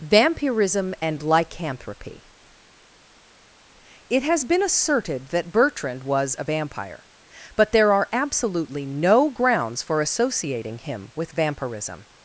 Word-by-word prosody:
VAMPIRISM 210 - +3
AND 155 -2 -3
LYCANTHROPY 155 -7 -3 1.8
It 260 +2 +2
has 320 -2 +1
been 350 +8 +2
asserted 270 - +1
that 170 +1 -3
Bertrand 140 - +1
was 135 -1 0
a - - -6
vampire; 150 -10 -6 0.5
but 215 0 +3
there 215 -2 +6
are 200 0 +3
absolutely 180 - -2
no 185 - +4
grounds 235 - +1
for 155 -1 -2
associating 150 - -1
him 115 -5 -11
with 165 +1 -6
vampirism. 135 -9 -4
165 Hz, 115 wpm, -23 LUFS, 140-235 Hz, 1.8 s, there